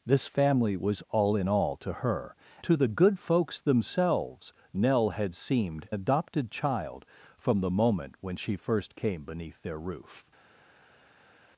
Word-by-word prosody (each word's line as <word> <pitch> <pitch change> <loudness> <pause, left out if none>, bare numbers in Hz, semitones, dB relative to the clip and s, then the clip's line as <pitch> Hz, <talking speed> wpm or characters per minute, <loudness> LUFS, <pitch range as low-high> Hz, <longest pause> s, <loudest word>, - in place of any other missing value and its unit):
This 135 +1 +3
family 130 -7 +3
was 100 +2 -2
all 105 -1 +3
in 95 -3 0
all 100 +1 +1
to - - -6
her, - - -3 0.3
to 170 - +3
the 135 -3 +4
good 185 - +5
folks 170 -2 +1
themselves 135 - 0 0.2
Nell 115 +1 +3
had 100 -5 -3
seemed 90 - -2
adopted 135 - -1
child - - -3 0.3
from 100 - +1
the 95 -1 0
moment 95 - +1
when 95 -2 -7
she 100 +2 -4
first 105 +2 -2
came 95 -9 -3
beneath 80 +1 -11
their 80 - -7
roof. 90 +3 -11
105 Hz, 145 wpm, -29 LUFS, 95-135 Hz, 0.3 s, good